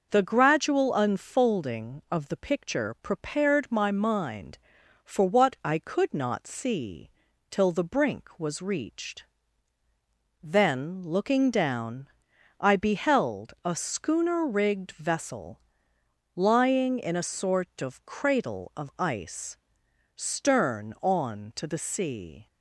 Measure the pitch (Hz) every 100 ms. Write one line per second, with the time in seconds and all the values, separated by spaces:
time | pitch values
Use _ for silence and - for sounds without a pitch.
0 | _ 208 185 226 269 302 - 277 269 208
1 | 208 196 - - 247 202 139 113 113 139
2 | _ 170 143 156 - 285 - 143 107 117
3 | - 202 - 294 294 285 269 220 208 202
4 | 220 214 151 107 87 - _ _ _ _
5 | _ - 190 233 262 - 151 156 - 349
6 | 381 160 123 113 - - 262 208 113 78
7 | 52 _ _ _ _ - 185 170 170 269
8 | 294 143 - - 156 151 185 185 98 -
9 | - - - _ _ _ _ _ _ _
10 | _ _ _ _ 156 190 190 127 147 185
11 | 175 175 - 269 269 226 151 120 113 123
12 | 139 _ _ _ _ _ 196 196 214 208
13 | 302 269 139 98 107 - 175 170 - -
14 | - 330 339 339 311 202 208 202 185 -
15 | 156 160 - 117 82 - _ _ _ _
16 | _ _ _ - 196 240 254 262 254 254
17 | - 175 165 - 190 185 180 - 131 -
18 | - - 285 269 131 95 87 - 139 -
19 | 175 113 82 - - - _ _ _ _
20 | _ - - - 277 262 151 110 107 -
21 | 185 185 127 104 104 - 151 160 - -
22 | 170 117 85 71 104 _